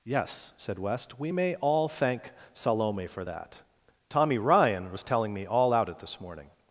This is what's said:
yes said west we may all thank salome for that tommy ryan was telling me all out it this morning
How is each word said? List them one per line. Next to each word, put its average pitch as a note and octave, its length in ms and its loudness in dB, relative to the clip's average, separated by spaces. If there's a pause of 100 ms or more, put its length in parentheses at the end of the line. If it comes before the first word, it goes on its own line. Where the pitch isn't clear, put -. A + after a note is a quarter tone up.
yes - 540 -4
said F#2+ 220 -6
west A2+ 400 -4
we D3+ 120 -4
may F3+ 260 0
all D#3 320 2
thank B2+ 440 -2 (220)
salome G#2+ 540 0
for F#2+ 180 -8
that E2 380 -10 (480)
tommy D3 300 4
ryan G#2+ 520 4
was F#2+ 120 -10
telling A2 300 0
me G2 140 -6
all A#2+ 260 4
out A2 160 2
it E2+ 100 -12
this - 220 -14
morning D#2+ 300 -14 (200)